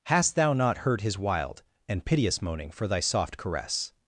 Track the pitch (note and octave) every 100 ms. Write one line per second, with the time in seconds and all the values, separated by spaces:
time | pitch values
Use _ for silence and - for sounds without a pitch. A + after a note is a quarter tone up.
0 | - E3+ E3+ - D3+ C3 B2+ G#2+ C#3 A#2
1 | A2 G2 G2 F2 C2+ - _ _ - F#2+
2 | - D#3 G#2 - F2+ D#2+ D2+ - G#2 F#2
3 | - G#2+ - - - D#2 - - - _